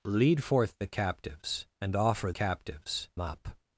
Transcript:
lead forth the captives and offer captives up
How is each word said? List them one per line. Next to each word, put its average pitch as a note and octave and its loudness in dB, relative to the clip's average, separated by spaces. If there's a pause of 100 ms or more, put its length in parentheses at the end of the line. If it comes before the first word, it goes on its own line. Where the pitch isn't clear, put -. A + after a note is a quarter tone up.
lead C3 4
forth B2 2
the G2+ -4
captives - -6 (120)
and G2 -2
offer G#2 2
captives - -6
up - -8 (180)